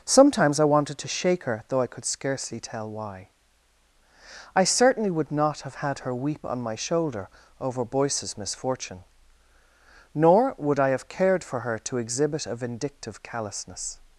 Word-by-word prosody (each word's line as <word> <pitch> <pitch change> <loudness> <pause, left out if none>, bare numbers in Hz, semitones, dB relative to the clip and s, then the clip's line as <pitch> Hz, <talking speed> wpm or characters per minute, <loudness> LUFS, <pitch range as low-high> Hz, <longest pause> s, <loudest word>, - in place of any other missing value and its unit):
Sometimes 245 - +7
I - - +6
wanted 150 -1 +3
to 140 - -8
shake 180 +7 0
her, 115 -3 -4
though 130 -1 +1
I 125 - 0
could 125 +1 -16
scarcely 135 -4 -3
tell 110 -2 -9
why. 105 -2 -11 1.3
I 190 - +6
certainly 225 0 +5
would 155 -4 -2
not 150 0 0
have 135 -2 -13
had 140 -2 -4
her 130 -1 -5
weep 145 +4 -5
on 120 0 -5
my 110 -2 -5
shoulder 145 - -2 0.3
over 130 -1 -3
Boyce's 135 -5 -1
misfortune; 100 -2 -6 1.1
nor 185 - +6
would 145 -1 -1
I 135 -1 +4
have 130 - -2
cared 185 -3 +2
for 125 -3 -6
her 115 -2 -4
to 130 +3 -5
exhibit 140 +7 -1
a - - -5
vindictive 120 -2 -8
callousness. 110 -4 -7
135 Hz, 160 wpm, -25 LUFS, 115-150 Hz, 1.3 s, Sometimes